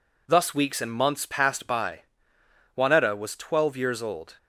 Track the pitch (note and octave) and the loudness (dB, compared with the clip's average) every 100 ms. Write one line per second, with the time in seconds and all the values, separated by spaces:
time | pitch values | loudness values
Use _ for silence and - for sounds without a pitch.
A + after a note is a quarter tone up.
0 | _ _ - E3+ - C#3+ C#3+ - A#2 A#2 | _ _ 2 2 2 -2 -2 -2 -6 0
1 | C3+ C#3+ - - C#3 C3 - A#2+ G2 E2 | 0 0 -6 0 0 0 -4 -4 -4 -8
2 | _ _ _ _ _ _ _ - C3 D#3 | _ _ _ _ _ _ _ -2 4 4
3 | A2+ G#2 G#2+ - - D#3 D#3 C3 B2+ A#2 | 4 -2 -8 -12 -2 0 0 0 -4 -2
4 | A2+ E2+ E2 - | -6 -8 -12 -20